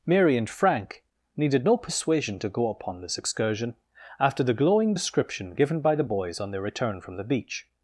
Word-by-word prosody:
Mary 170 -4 +5
and 115 -3 -1
Frank - - 0 0.3
needed 140 -3 +2
no 235 +3 +6
persuasion 160 - -1
to 105 - -4
go 115 +4 -1
upon 90 -3 -8
this 90 -1 -4
excursion, 115 +1 -2 0.4
after 140 +1 +2
the 125 - +3
glowing 205 - +4
description 140 - -2
given 155 +3 +2
by 155 0 +4
the 155 0 +1
boys 100 - -4
on 100 -1 -6
their 95 -1 -5
return 105 -1 -4
from 90 - -14
the 100 +1 -8
beach. - - -3
120 Hz, 190 wpm, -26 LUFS, 100-155 Hz, 0.4 s, no